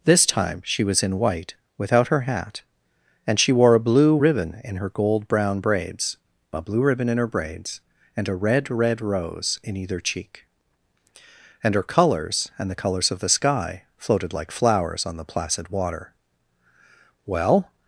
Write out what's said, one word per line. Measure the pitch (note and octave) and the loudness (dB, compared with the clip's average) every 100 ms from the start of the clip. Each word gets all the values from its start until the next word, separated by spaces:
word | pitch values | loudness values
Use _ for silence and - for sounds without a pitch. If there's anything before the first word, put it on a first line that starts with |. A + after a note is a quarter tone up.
This | - F3+ | 6 4
time | - - F2 E2 | 4 0 -4 -6
she | - - | -6 -2
was | G2+ F#2+ | 0 0
in | G2 F#2+ | 0 0
white, | A2+ E2+ - - _ - | 0 -2 -10 -20 _ -10
without | G2+ A#2+ B2 | 2 2 4
her | D3+ | -2
hat, | B2+ A2 - - _ _ _ _ _ _ - | -2 -6 -8 -14 _ _ _ _ _ _ -2
and | G#2+ | 0
she | - | 4
wore | B2 B2 | 6 8
a | A2+ | 8
blue | A#2 B2+ D3+ | 6 4 6
ribbon | D3+ D3+ C3+ E2 F2+ | 4 2 2 -4 -8
in | A#2 F#2+ | -10 -6
her | G2 | -6
gold | - G#2 A2 G#2+ | -2 0 0 0
brown | G#2+ G2+ G2 | 0 0 0
braids, | G#2+ G2 E2+ F#2+ - - _ _ _ | 0 -2 -2 -6 -8 -8 _ _ _
a | D#2 | -10
blue | E2+ A2 | -4 0
ribbon | C#3 B2+ A#2+ | 0 0 0
in | A#2 | 0
her | A#2 | -2
braids, | G#2+ D#2 F2 F#2 - _ _ _ | -4 -6 -10 -12 -14 _ _ _
and | - G2 | -6 -4
a | F#2 | -2
red, | G#2 C3 C#3 | 0 0 0
red | A#2 A#2 A2+ | 0 0 0
rose | G#2+ G2 E2+ E2 - - | -2 -2 -4 -6 -6 -6
in | - | -6
either | F#2+ F#2 F2+ | -8 -6 -4
cheek; | - F2+ E2 - _ _ _ _ _ _ _ - - - - _ | -4 -8 -12 -20 _ _ _ _ _ _ _ -20 -20 -20 -20 _
and | A2+ | 0
her | G2+ | 0
colors, | - - E3+ F2 E2+ - - - | 0 2 4 2 -4 -6 -8 -6
and | G2 | -6
the | F#2 | -2
colors | G2+ F#2 - | -2 -2 -2
of | F2+ | -2
the | F#2+ | -2
sky, | - C#3+ C3+ E2+ F2+ _ _ | 0 0 0 -4 -10 _ _
floated | - G2+ F2+ | 0 0 0
like | D#2+ D#2+ | -6 -8
flowers | - A#2+ G#2 E2+ E2 | 2 2 4 0 -4
on | F#2+ E2 | -8 -8
the | |
placid | D#2+ - E2 - E2+ | -8 -6 -4 -6 -6
water. | G2 F2+ D#2+ - _ _ _ _ _ _ _ _ _ _ _ - | -4 -4 -4 -12 _ _ _ _ _ _ _ _ _ _ _ -6
"Well | F2 F2+ F#3+ F#3 _ | -2 2 2 0 _